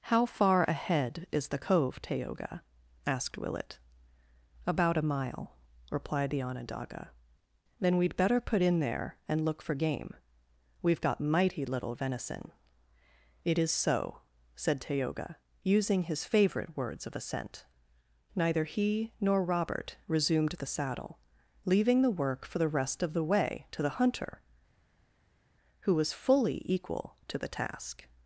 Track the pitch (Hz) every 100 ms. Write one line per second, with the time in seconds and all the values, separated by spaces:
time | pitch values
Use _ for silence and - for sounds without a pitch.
0 | - 233 240 - 196 185 - 151 - 160
1 | 127 143 165 151 - 143 - 185 131 -
2 | - 127 - - - 175 _ _ _ -
3 | - 127 - - - - - - - -
4 | - _ _ _ _ - - 170 170 160
5 | 151 139 127 - - - _ - - 143
6 | - 143 139 143 127 123 123 113 123 -
7 | - - _ _ _ _ _ _ 180 180
8 | 180 - 196 240 - 208 180 175 135 69
9 | - - - 156 156 156 - 139 160 143
10 | - - _ _ _ _ _ _ 170 160
11 | 147 - 147 160 185 - 131 131 - 120
12 | 135 123 - - - _ _ _ _ _
13 | _ _ _ _ 175 165 165 - - 117
14 | 50 - _ _ _ - - 139 - 143
15 | 127 - - 160 _ _ 185 208 208 190
16 | 170 151 - 214 196 - - 147 123 -
17 | 113 117 - - - - - _ _ _
18 | _ _ _ 190 165 160 156 - 208 214
19 | 220 _ 196 196 175 175 170 - - -
20 | - 160 - 160 156 175 135 - 139 123
21 | - - _ _ _ _ - 196 214 254
22 | 262 175 139 131 - 170 160 151 135 -
23 | 165 160 156 202 143 - - - 147 -
24 | 254 - - - _ _ _ _ _ _
25 | _ _ _ _ _ _ _ _ - 160
26 | 151 - - 277 214 - - 180 - -
27 | - _ - - - - - - - -
28 | - -